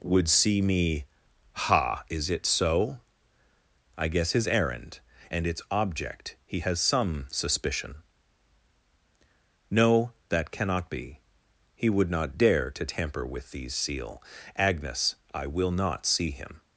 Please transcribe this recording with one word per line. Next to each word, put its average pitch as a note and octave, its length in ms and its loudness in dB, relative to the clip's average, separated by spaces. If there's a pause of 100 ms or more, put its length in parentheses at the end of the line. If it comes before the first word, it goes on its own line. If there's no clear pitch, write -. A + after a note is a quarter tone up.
"Would F2 260 4
see G#2 320 4
me, F2 440 2 (460)
ha! C2 580 2
is D#2+ 200 -4
it - 160 -2
so? F#2+ 540 2 (960)
I D#2+ 100 -2
guess E2 240 0
his A#2 160 0
errand, C#2 520 -2 (300)
and E2 160 -2
its E2 240 -2
object F2 680 -4 (100)
he E2 140 -6
has F2 220 -2
some E2+ 500 0
suspicion. - 760 -4 (1700)
No, A#2 440 4 (160)
that E2 220 0
cannot F#2 380 -2
be; B1 300 -8 (540)
he A#2 160 2
would G2 200 2
not D#2+ 280 -2
dare D#2+ 320 4
to - 160 -6
tamper C#2+ 400 -4
with B1+ 260 -8
these B1+ 220 -8
seal. A#1 480 -6 (340)
Agnes, D#2+ 600 0 (180)
I C#2+ 120 -4
will F2+ 260 0
not F2+ 340 -2
see D#2+ 240 0
him." - 320 -12 (160)